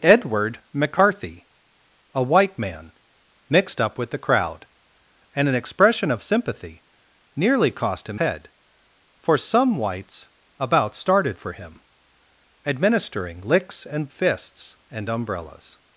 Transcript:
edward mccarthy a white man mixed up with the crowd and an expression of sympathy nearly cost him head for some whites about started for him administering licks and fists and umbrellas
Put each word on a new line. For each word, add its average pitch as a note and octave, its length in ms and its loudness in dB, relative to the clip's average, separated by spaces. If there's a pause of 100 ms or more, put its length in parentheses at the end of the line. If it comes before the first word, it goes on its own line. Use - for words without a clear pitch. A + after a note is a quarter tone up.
edward A#2 560 4 (140)
mccarthy D3 720 0 (640)
a C3 100 0
white F#3 340 2
man E2 340 -8 (580)
mixed F#3+ 300 2
up A2 180 0
with A#2+ 140 -6
the C#3 60 -6
crowd F2+ 480 0 (680)
and C#3+ 120 2
an C3 80 2
expression F#3 540 2
of A#2 140 -2
sympathy G#2 600 -4 (520)
nearly G3 360 2
cost - 380 -4
him G#2+ 100 -8
head G2 340 -4 (680)
for D#3+ 160 2
some A#3 420 2
whites F#2+ 500 -6 (320)
about C3 340 2
started F3+ 440 0
for F2+ 140 -10
him E2 300 -16 (800)
administering C3 760 -2
licks D#3 460 -2
and D3+ 220 -6
fists - 680 -4 (160)
and A2 180 -6
umbrellas F#2+ 680 -8 (180)